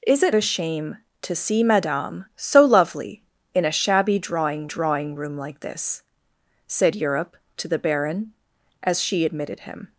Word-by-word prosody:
"Is 275 +4 +4
it 365 - +4
a 215 - +5
shame 160 -3 -2 0.2
to 180 - -5
see 215 +7 +1
madame 190 -5 +1
so 280 0 +7
lovely 210 - +3 0.3
in 180 -3 +2
a 155 - +1
shabby 195 +4 +3
drawing 150 -4 -3
drawing 150 -1 -3
room 145 0 -8
like 140 +1 -10
this?" - - -5 0.7
said - - +2
Europe 155 +1 -3 0.2
to - - -5
the 165 -2 0
Baron, 160 +8 -3 0.5
as 180 -1 +1
she 175 -5 0
admitted 150 -2 -5
him. - - -14
165 Hz, 155 wpm, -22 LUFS, 150-200 Hz, 0.7 s, so